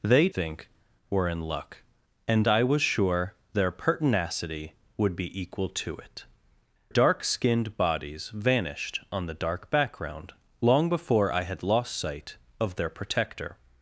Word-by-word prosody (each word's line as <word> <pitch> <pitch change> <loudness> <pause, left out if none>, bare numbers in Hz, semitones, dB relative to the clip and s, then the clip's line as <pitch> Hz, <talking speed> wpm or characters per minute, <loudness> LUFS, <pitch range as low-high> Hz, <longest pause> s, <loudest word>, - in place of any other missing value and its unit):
They, 130 - +6
think, 80 - -5 0.4
were 95 -3 +2
in 85 -1 -3
luck, 80 0 -7 0.5
and 110 -1 +4
I 110 +1 +6
was 145 +3 +3
sure 90 -7 +2 0.2
their 95 -3 +2
pertinacity 85 - -1 0.2
would 100 -5 +1
be 95 +1 -5
equal 95 +1 -4
to - - -4
it. - - -15 0.6
Dark - - +4
skinned 115 -3 +1
bodies 75 -1 -1
vanished 110 - 0
on 95 -3 -3
the 80 - -7
dark 85 +3 -4
background 80 - -1 0.3
long 135 +8 +5
before 120 - +2
I 90 - +1
had 95 0 -7
lost 115 +6 +1
sight 75 -1 -6 0.2
of 95 -5 -1
their - - -1
protector. - - -4
95 Hz, 145 wpm, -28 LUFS, 85-120 Hz, 0.6 s, They